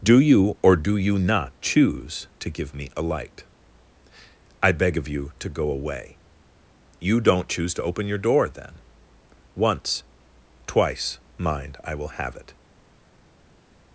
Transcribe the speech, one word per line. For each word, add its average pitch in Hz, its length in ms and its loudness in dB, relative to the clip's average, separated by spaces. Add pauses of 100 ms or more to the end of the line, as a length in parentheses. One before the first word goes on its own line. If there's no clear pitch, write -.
Do 117 160 8
you 117 440 4
or 95 120 8
do 92 220 -2
you 101 220 0
not 90 420 -2
choose 85 640 0 (120)
to - 100 -8
give 78 240 -8
me 71 240 -10
a 78 60 -4
light?" 80 420 -8 (1160)
"I 95 80 6
beg 87 260 0
of 71 100 -4
you 71 300 -6
to - 100 -10
go 76 220 -4
away." 69 480 -8 (840)
"You 107 220 0
don't 92 260 4
choose 87 280 -4
to - 80 -4
open 101 240 -2
your 101 100 -4
door, 113 320 2
then? - 320 -18 (720)
Once, 98 500 -2 (640)
twice, - 540 -2 (180)
mind, 71 460 -6
I 80 100 -8
will 73 160 -8
have 65 260 -10
it." - 200 -20 (1400)